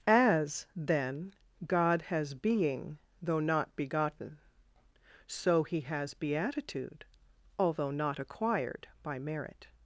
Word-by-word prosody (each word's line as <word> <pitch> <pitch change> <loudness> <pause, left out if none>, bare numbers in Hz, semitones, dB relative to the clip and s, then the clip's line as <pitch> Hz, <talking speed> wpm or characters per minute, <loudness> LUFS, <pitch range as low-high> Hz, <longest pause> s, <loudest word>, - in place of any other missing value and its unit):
As, 210 - +6
then, 155 +1 -1 0.3
God 170 -2 +4
has 155 -5 -2
being, 155 - 0 0.2
though 165 -2 +1
not 155 0 +1
begotten; 150 +1 -2 0.9
so 170 -3 +3
He 160 +1 -2
has 145 0 -4
beatitude, 165 - -3 0.5
although 155 -7 +2
not 145 -1 -1
acquired 220 +10 -2 0.2
by 145 -5 -5
merit. 150 +1 -7
155 Hz, 105 wpm, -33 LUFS, 145-175 Hz, 0.9 s, As